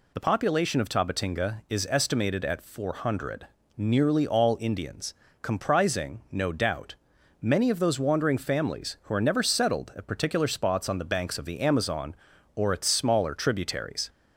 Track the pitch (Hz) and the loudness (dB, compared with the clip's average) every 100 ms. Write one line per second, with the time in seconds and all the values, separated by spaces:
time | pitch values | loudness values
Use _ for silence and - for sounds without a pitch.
0 | _ - - 226 226 156 170 143 107 - | _ -4 0 2 2 2 2 0 2 0
1 | 90 90 95 87 95 110 _ 107 98 139 | 0 -2 -2 0 -2 -4 _ -4 0 0
2 | - 127 101 95 - 87 - - 98 - | 2 0 0 0 -2 -4 -6 -8 -6 -2
3 | 123 101 69 53 - _ _ - 107 123 | -2 -2 -6 -10 -14 _ _ -4 2 4
4 | 147 151 147 110 117 117 113 98 73 50 | 4 2 2 4 4 4 -2 -2 -4 -8
5 | - - _ _ - 104 - 156 196 110 | -14 -14 _ _ -4 -2 2 4 4 0
6 | 71 104 - 98 95 80 113 80 - - | -4 -10 -8 -2 -2 0 0 0 -10 -20
7 | _ _ _ _ 107 160 254 185 180 131 | _ _ _ _ 2 2 2 2 0 2
8 | 135 156 151 131 - 143 139 71 - - | 2 2 2 0 0 0 0 -4 -10 -12
9 | - 101 120 226 - - 240 85 - - | -4 0 2 2 0 2 0 0 -4 -14
10 | - 110 160 180 147 - 98 92 - 95 | -8 -4 -2 0 0 0 0 0 0 -4
11 | 82 92 90 - 80 85 143 139 95 78 | -2 -2 -2 -6 -8 -2 2 2 0 -4
12 | 71 - - - _ - 104 90 - - | -6 -12 -20 -20 _ -2 0 2 0 0
13 | 123 113 82 - - 98 87 69 53 - | 2 2 2 0 0 0 -2 -6 -8 -6
14 | - _ _ | -8 _ _